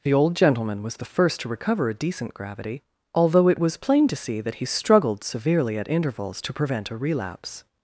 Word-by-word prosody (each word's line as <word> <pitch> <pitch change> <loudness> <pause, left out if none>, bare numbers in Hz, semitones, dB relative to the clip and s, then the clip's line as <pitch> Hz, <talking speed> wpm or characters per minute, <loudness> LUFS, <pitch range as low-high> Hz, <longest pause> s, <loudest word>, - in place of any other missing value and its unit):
The 140 - +2
old 150 +5 +4
gentleman 115 - +2
was 115 +2 -8
the - - -10
first 180 -3 +1
to 125 - -7
recover 140 - -1
a 110 - -2
decent 140 -1 -6
gravity, 100 +6 -10 0.3
although 170 +2 +5
it 180 -2 +4
was 165 -1 0
plain 285 +2 +4
to - - -4
see 115 -4 -6
that 115 +1 -6
he 125 - -6
struggled 135 - +3
severely 125 -3 -1
at 105 - -6
intervals 125 - -3
to - - -6
prevent 135 -9 -3
a 115 - -9
relapse. 135 - -6
135 Hz, 205 wpm, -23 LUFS, 110-170 Hz, 0.3 s, although